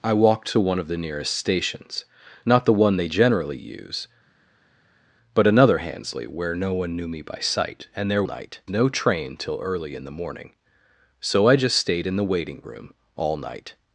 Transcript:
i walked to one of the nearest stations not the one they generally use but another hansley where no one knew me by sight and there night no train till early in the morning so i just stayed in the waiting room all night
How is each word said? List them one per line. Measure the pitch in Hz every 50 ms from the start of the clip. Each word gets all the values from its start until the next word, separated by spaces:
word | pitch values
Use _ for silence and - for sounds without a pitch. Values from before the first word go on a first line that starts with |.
| -
i | 113 110
walked | 107 110 110 110 107 - -
to | - 117
one | 98 92 92 92
of | 82
the | 76 85
nearest | 85 82 80 76 73 73 - -
stations | - - - 95 90 - - - - - - - - - _ _ _ - - - - _
not | 117 123 123 -
the | - 110
one | 101 110 104 98
they | 90 87
generally | 85 78 95 117 123 117 90 76 73 71
use | 62 - - - - - - - - - _ _ _ _ _ _ _ _ _ _ _ _ _ _ _ _ _ _ _ _ _ _ _ _ _ _
but | 113 101
another | 107 104 120 135 117 90 76
hansley | 78 82 67 - - - - 65 58
where | 58 73 82 87 85 85
no | 87 95 95 95
one | 92 90 87 85
knew | 87 87 82
me | 82 78
by | 73 - - -
sight | - - - 104 87 - - _ - _ _
and | 98 101 101
there | 101 101
night | 98 62 62 62 - _ - - _ -
no | 95 107 120 135
train | 131 - - 127 98 82 71 65 67
till | - - - 76 -
early | - 92 92 87 80 73 69
in | 64 67
the | 69
morning | 73 80 87 80 - 82 - - _ _ _ _ _ _ _ _ _ _ _ _ _ _
so | - - - - 104
i | 120 135
just | 139 127 123 -
stayed | - - - 87 87 85
in | 92 95
the | 101 101
waiting | 92 95 87 78 - 69 -
room | - - - 55 - - _ _ _ _ _
all | - 80 76 78
night | 76 64 60 62 53 _ - - _ _ _